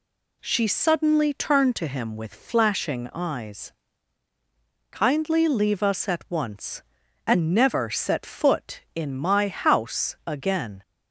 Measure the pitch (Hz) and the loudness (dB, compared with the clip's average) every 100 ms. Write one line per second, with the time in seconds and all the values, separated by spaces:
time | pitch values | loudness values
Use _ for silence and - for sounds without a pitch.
0 | _ _ _ _ - - 220 - - 311 | _ _ _ _ -6 0 0 0 2 2
1 | 302 302 302 285 - 285 269 - 147 131 | 4 4 2 -2 2 4 4 0 -4 -2
2 | 113 110 110 - - 233 220 185 - 123 | -4 -6 -8 -12 -2 2 2 0 -4 -4
3 | 120 160 175 135 107 104 - _ _ _ | -6 -6 -4 -4 -6 -12 -16 _ _ _
4 | _ _ _ _ _ _ _ _ _ - | _ _ _ _ _ _ _ _ _ 0
5 | 220 302 311 320 320 240 208 202 202 196 | 2 2 2 2 4 2 2 2 0 0
6 | - 175 - 175 117 101 - - _ _ | -2 -4 -2 -4 -4 -6 -12 -14 _ _
7 | _ _ - 185 160 190 262 139 113 - | _ _ 0 2 4 2 2 2 -2 -4
8 | - 131 - - 285 202 - - _ - | -2 -2 -4 0 2 2 -4 -18 _ -6
9 | 147 131 165 202 202 - 320 151 113 - | -4 -2 0 2 0 0 2 2 0 -6
10 | - - - 147 190 190 117 95 _ _ | -8 -8 -6 -4 -2 -2 -4 -10 _ _
11 | _ | _